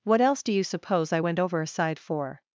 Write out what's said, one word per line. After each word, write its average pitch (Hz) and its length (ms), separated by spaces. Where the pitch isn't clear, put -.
What 220 160
else 269 220
do 226 100
you 196 120
suppose 175 500
I 165 80
went 170 220
over 175 200
a 156 60
side 160 320
for? 139 420